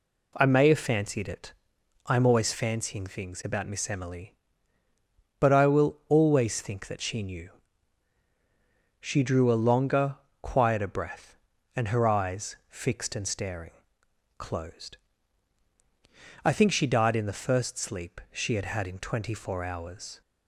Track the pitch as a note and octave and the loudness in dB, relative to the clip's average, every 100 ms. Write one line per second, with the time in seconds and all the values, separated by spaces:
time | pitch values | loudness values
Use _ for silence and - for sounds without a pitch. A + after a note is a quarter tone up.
0 | _ _ _ - C3+ C3 D3+ D#3 - G#2+ | _ _ _ 2 4 8 6 4 2 -2
1 | G2+ - G2 - - _ _ _ _ _ | -2 -6 -8 -10 -14 _ _ _ _ _
2 | - B2 B2+ A#2 G#2+ - A2+ A2+ - G#2 | -2 4 6 4 2 -4 -4 -4 -6 -8
3 | F#2+ - F#2 F#2 G#2+ G#2 G2 G2+ - G2 | -10 -10 -10 -10 -6 -6 -6 -8 -6 -8
4 | F2 F2 F#2 _ _ _ _ _ _ _ | -8 -12 -16 _ _ _ _ _ _ _
5 | _ _ _ _ C#3 C#3 C#3+ D3 D3 - | _ _ _ _ 4 6 6 4 2 -2
6 | _ D3+ D#3 C#3+ A2+ - - G2 - - | _ 4 6 4 2 -4 -8 -12 -10 -10
7 | - A#2 F#2+ F2 E2 _ _ _ _ _ | -6 -6 -6 -10 -14 _ _ _ _ _
8 | _ _ _ _ _ _ _ _ _ _ | _ _ _ _ _ _ _ _ _ _
9 | - D3+ B2+ C3 B2 A2+ A2+ B2 C3+ C#3 | -2 0 2 4 4 4 4 4 4 0
10 | C#3 C#3 _ _ - C3+ A#2 A2 G2 F#2+ | 0 -6 _ _ -2 2 2 2 -2 -4
11 | E2 - - _ _ _ _ - A2 A#2+ | -6 -10 -20 _ _ _ _ -6 -2 2
12 | A2+ G#2 F#2 F#2+ - - _ - - A2+ | 2 2 -2 -8 -12 -16 _ -6 -4 -4
13 | - A2+ G2 - G2 F2 E2 _ _ _ | -6 -8 -8 -6 -8 -8 -14 _ _ _
14 | _ _ _ _ - F#2+ E2 - - - | _ _ _ _ -8 -8 -8 -16 -20 -20
15 | _ _ _ _ _ _ _ _ _ _ | _ _ _ _ _ _ _ _ _ _
16 | _ _ - - - - G#3 - C#3 B2 | _ _ -20 -4 -2 2 2 2 0 2
17 | A2+ A2+ G#2 - - B2+ A#2+ - - F#2+ | 2 0 -4 -6 -2 -2 -2 -8 -8 -8
18 | F2 - - - - G#2+ F#2+ - F#2+ F#2+ | -10 -16 -16 -8 -4 -2 -4 -6 -8 -10
19 | - A#2+ G#2 G#2+ - F#2 F2 F2 E2+ F2+ | -6 -6 -6 -8 -6 -6 -6 -8 -10 -14
20 | - - _ _ | -16 -18 _ _